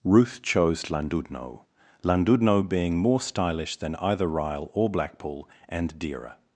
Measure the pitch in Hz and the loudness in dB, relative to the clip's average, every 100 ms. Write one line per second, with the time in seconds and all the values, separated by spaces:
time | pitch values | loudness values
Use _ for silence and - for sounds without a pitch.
0 | 92 107 123 - - 95 85 80 - 78 | 6 6 6 -2 -2 2 2 0 -4 -4
1 | 76 82 - 67 64 58 _ _ _ _ | -2 -4 -4 -10 -12 -14 _ _ _ _
2 | 87 90 92 123 113 101 95 90 87 85 | 0 2 4 4 4 2 2 0 0 0
3 | 110 127 - - 87 82 78 - 80 82 | 2 0 -2 -2 -2 -2 -6 -6 -8 -4
4 | 95 98 90 80 76 73 76 101 110 90 | -2 0 0 -2 -4 -6 -4 -2 0 0
5 | 76 - 76 71 - - - 85 82 80 | -4 -8 -10 -10 -14 -20 -8 -4 -4 -6
6 | 80 65 60 - _ | -8 -8 -12 -18 _